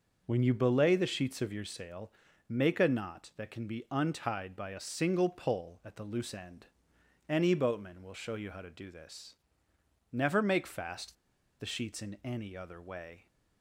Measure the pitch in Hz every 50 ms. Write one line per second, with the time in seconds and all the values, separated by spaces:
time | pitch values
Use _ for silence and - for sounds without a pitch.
0 | _ _ _ _ _ - 117 123 123 123 123 107 127 123 123 135 143 170 185 185
1 | 185 - - - 135 127 - - 123 104 101 104 101 - - - 92 85 85 92
2 | 107 - _ _ _ _ _ _ _ _ 117 120 131 160 175 - 190 151 131 113
3 | 101 90 82 82 - - _ - 107 - - 113 113 104 113 117 - _ 135 135
4 | 147 160 151 - - 123 110 98 95 95 92 - 101 95 98 95 - - - -
5 | 160 175 185 175 180 175 180 - - 143 113 92 85 85 87 - _ 104 - -
6 | 107 104 104 120 120 - - 98 90 90 87 87 - _ _ _ _ _ _ _
7 | _ _ _ _ _ - 151 160 170 175 180 156 135 120 117 104 101 92 87 90
8 | 92 95 95 - - - 113 107 104 98 - 95 92 87 82 - 98 95 85 82
9 | 80 - - - - - - _ _ _ _ _ _ _ _ _ _ _ _ _
10 | _ _ - 120 135 147 160 208 214 196 190 180 - - - - 85 85 87 -
11 | - - - _ _ _ _ _ _ _ _ _ 113 - - - 120 107 - -
12 | 110 104 98 - - 123 123 117 107 98 92 92 92 87 87 85 87 92 92 90
13 | 82 82 85 87 _ _ _ _ _ _ _ _